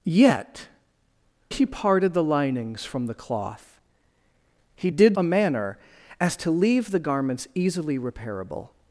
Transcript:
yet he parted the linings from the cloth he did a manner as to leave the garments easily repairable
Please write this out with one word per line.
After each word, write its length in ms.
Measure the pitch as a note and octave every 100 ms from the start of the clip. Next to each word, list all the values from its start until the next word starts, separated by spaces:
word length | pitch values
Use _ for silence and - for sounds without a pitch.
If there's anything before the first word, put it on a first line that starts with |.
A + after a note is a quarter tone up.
yet 640 | - E3+ C4 A#2 - - - _ _ _ _ _ _ _ _
he 180 | - C4
parted 480 | - G#3 F#3+ F#3
the 100 | F3
linings 600 | D#3 D3 C#3 B2+ A2+ A2
from 220 | - C3+ A#2+
the 80 |
cloth 520 | A2+ - A2+ G2 G#2+ - _ _ _ _ _ _ _ _ _ _
he 160 | _ F#3
did 300 | D3+ A3 G3+
a 60 |
manner 560 | F3 F#3+ G3+ B2 G2 G2 - - - -
as 180 | F3+ -
to 140 | F3
leave 400 | E3 G#3+ B3+ A3
the 80 | F#3+
garments 480 | D3+ C#3 C3+ B2+ -
easily 440 | F3+ F3+ F3 D3+ C3+
repairable 680 | B2 - G#2+ G2 F#2 - - _ _